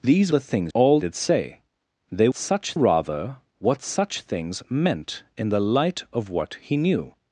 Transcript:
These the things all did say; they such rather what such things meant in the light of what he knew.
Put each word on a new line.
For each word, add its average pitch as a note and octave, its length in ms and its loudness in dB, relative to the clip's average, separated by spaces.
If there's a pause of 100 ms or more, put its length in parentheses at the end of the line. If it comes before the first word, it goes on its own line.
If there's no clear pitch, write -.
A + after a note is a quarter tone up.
These E3+ 300 4
the D3 100 4
things F#2 340 -4
all C#3 260 6
did F2 160 -4
say; G2 460 -2 (500)
they A2 220 4
such - 400 -4
rather F2 640 0 (220)
what B2+ 220 0
such - 400 -4
things F2 480 -6
meant C3+ 540 -2 (140)
in A2 140 -4
the G#2 100 2
light C3 500 -2
of A2 180 -4
what E2+ 320 -4
he - 140 -4
knew. D3 380 -2 (180)